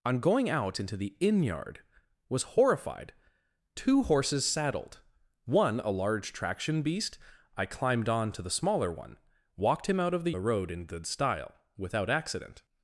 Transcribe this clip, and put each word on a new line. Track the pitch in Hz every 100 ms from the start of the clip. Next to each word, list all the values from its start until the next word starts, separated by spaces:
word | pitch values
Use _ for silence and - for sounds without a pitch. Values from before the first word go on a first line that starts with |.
On | 123 127
going | 160 247 240
out | 156 98 -
into | 98 98
the | 101 -
Inn | 196 214
yard, | 135 78 - - _ _ _ _ _
was | 131
horrified | - - 262 175 - 55 - - _ _ _ _ _
two | - - 277
horses | 240 143 139 143
saddled | - 160 147 90 - - _ _ _ _
one | - 165 175 110
a | 107
large | 95 98 110 -
traction | - 90 - - 156
beast.... | 151 180 - - - - _ -
I |
climbed | 95 - 131 120 110
on | 113 110
to | -
the | 92
smaller | - 180 202 92
one, | 71 62 62 _ _ _ -
walked | 107 151 -
him | 190
out | 175
of | 175
the | 170
the | 92
road | 104 110 90
in | 85 82
good | 85 82
style | - 135 87 - _ _ -
without | 92 110 98
accident. | 151 - 90 - - _ _